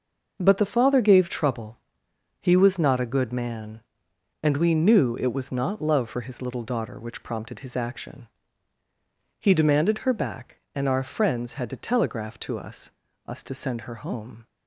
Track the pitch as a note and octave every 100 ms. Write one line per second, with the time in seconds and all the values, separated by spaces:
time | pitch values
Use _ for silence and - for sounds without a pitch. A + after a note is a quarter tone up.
0 | _ _ _ _ F#3 G3 G3+ A#3+ C4 C4+
1 | G#3+ F#3+ F3 - C#3+ B2 A2 - _ _
2 | _ _ _ _ - F3+ F#3+ F3+ D3+ B2+
3 | A#2+ C3+ A#2+ B2 A#2+ A2+ G#2+ A2 _ _
4 | _ _ _ _ D#3 C#3+ E3+ D#3+ E3+ A3+
5 | B2+ A#2 B2+ B2 B2 B2+ C#3 G#3 D#3 D3
6 | A#2 B2 A2+ B2+ B2+ A#2+ A2+ A#2+ A2 A2+
7 | A#2 - - A2+ A2+ B2 B2+ B2+ A#2+ -
8 | - A#2 A#2 _ _ _ _ _ _ _
9 | _ _ _ _ G3+ D#3+ D3+ D3 F3 G#3+
10 | C4 G#3+ B2+ G2 - _ _ C#3+ C#3 C3
11 | C3+ - G3+ A#2+ A#2+ - A#2+ B2 - B3
12 | C#3+ A#2 A2 - - A2+ A2 - - _
13 | _ _ - B2 - C3+ C#3 A#2 A#2+ A2+
14 | D#3 A#2+ G#2+ A#2 - _